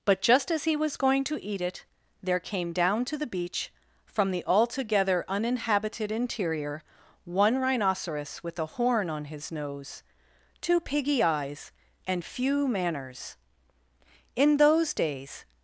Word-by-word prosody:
But 195 -2 +3
just 255 - +5
as 315 -3 0
he 320 -1 +2
was 305 -1 -1
going 270 0 +3
to 300 +2 -3
eat 200 -2 -4
it 180 0 -4 0.4
there 180 -1 +1
came 175 -2 -4
down 185 +7 +2
to 300 +4 -4
the 300 - -2
beach 180 -5 -4 0.3
from 200 -3 0
the 180 -2 -3
Altogether 210 -4 +2
Uninhabited 215 0 -1
Interior 165 -11 -2 0.4
one 205 +8 +3
Rhinoceros 190 - -1
with 170 0 -8
a 160 - -1
horn 230 0 0
on 150 -1 -5
his 150 +2 -9
nose, 140 -2 -7 0.6
two 345 0 +3
piggy 290 -4 0
eyes, 145 - -1 0.3
and 180 -2 -1
few 275 +6 0
manners. 165 - -3 1.0
In 295 +2 +6
those 300 +2 +5
days 140 -3 -4
200 Hz, 140 wpm, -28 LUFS, 170-260 Hz, 1.0 s, In